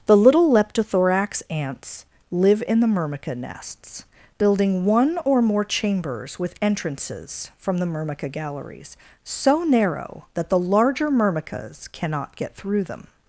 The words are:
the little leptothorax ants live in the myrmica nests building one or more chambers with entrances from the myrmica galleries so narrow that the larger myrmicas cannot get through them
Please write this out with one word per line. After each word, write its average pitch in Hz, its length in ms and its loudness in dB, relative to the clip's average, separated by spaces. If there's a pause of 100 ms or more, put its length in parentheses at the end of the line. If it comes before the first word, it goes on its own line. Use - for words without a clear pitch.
the 214 100 8
little 294 340 8
leptothorax 202 960 2
ants 143 560 -6 (260)
live 196 360 2
in 226 120 2
the 233 80 4
myrmica 156 480 -2
nests - 680 -12 (360)
building 196 440 2
one 247 400 2
or 262 200 2
more 208 200 0
chambers 160 760 -4
with 175 200 -6
entrances 143 1000 -4
from 185 180 -2
the 180 80 -2
myrmica 156 420 -6
galleries 143 720 -10 (260)
so 302 400 2
narrow 214 680 0
that 170 160 -4
the 185 80 2
larger 233 540 2
myrmicas 196 800 -2
cannot 156 440 -6
get - 220 -8
through 202 280 -2
them - 240 -10 (200)